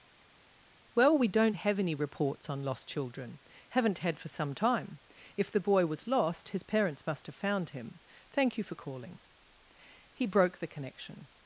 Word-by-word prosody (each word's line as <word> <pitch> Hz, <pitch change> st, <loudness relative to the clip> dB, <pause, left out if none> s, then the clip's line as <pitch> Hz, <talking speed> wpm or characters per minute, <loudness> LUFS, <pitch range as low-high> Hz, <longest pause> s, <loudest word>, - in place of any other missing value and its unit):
"Well, 280 Hz, +6 st, +8 dB
we 250 Hz, -4 st, +4 dB
don't 220 Hz, 0 st, +4 dB
have 205 Hz, +2 st, 0 dB
any 180 Hz, -6 st, +1 dB
reports 145 Hz, 0 st, -3 dB
on 140 Hz, -1 st, -4 dB
lost 135 Hz, -1 st, -5 dB
children. 130 Hz, -3 st, -6 dB, 0.3 s
Haven't 225 Hz, -7 st, +2 dB
had 170 Hz, -2 st, -1 dB
for -, -, -10 dB
some 145 Hz, -1 st, -4 dB
time. 215 Hz, -, 0 dB, 0.4 s
If 200 Hz, -1 st, 0 dB
the 210 Hz, -, +2 dB
boy 190 Hz, -1 st, +4 dB
was 155 Hz, +4 st, -5 dB
lost 230 Hz, -10 st, +1 dB
his 195 Hz, -3 st, -4 dB
parents 200 Hz, -9 st, 0 dB
must 155 Hz, -3 st, -4 dB
have -, -, -12 dB
found 200 Hz, -4 st, -1 dB
him. 130 Hz, +5 st, -11 dB, 0.3 s
Thank 255 Hz, -5 st, +2 dB
you 215 Hz, -, -2 dB
for 175 Hz, -, -9 dB
calling." 130 Hz, -6 st, -11 dB, 1.0 s
He 255 Hz, -, -1 dB
broke 185 Hz, -3 st, +4 dB
the 165 Hz, -, -6 dB
connection. 140 Hz, -4 st, -11 dB
180 Hz, 175 wpm, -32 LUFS, 150-215 Hz, 1.0 s, Well